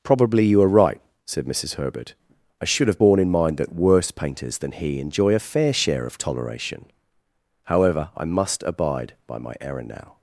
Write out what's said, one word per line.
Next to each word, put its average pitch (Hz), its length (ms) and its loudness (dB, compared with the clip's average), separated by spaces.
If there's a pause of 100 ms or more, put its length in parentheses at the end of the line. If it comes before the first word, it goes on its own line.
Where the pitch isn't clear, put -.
Probably 117 420 4
you 104 160 6
are 98 180 6
right," 85 200 4 (260)
said 67 220 -8
Missus 65 280 -8
Herbert. 64 400 -8 (440)
I 90 60 -6
should 127 220 0
have 98 120 0
borne 101 220 6
in 92 120 2
mind 82 260 0
that 71 160 -6
worse 90 380 4
painters 69 480 -8
than 69 120 -6
he 71 280 -6
enjoy 98 360 0
a 110 40 0
fair 151 340 -2
share 67 320 -2
of 60 120 -12
toleration. 60 680 -8 (800)
However, 87 520 2
I - 80 -8
must 92 380 -4
abide 71 500 -4 (140)
by 58 120 -12
my 60 220 -12
error 67 220 -10
now. - 400 -16